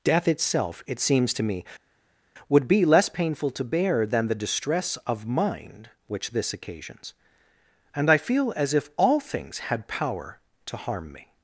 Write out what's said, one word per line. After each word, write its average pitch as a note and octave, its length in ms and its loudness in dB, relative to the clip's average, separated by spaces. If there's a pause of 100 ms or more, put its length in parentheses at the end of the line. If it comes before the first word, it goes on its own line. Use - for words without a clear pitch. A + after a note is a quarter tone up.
Death E3 240 4
itself, C3+ 600 0
it A#2+ 120 -6
seems B2+ 360 2
to A2+ 80 -2
me, G2+ 200 -2 (880)
would C#3+ 180 4
be G3 160 6
less E3 240 6
painful D#3 440 -2
to - 120 -4
bear D3 420 2
than A2+ 220 2
the A2 60 0
distress C#3+ 720 -2
of A2 200 -4
mind A#2 640 -4 (180)
which G2+ 240 -6
this A2+ 200 -2
occasions, - 640 -14 (840)
and D3 140 2
I D#3 80 8
feel B3+ 380 0
as C#3+ 180 0
if D3 240 2
all B3+ 240 4
things - 480 -8
had A2+ 180 -2
power G2+ 520 -6 (260)
to - 100 -8
harm F2 360 -6
me. - 180 -20 (140)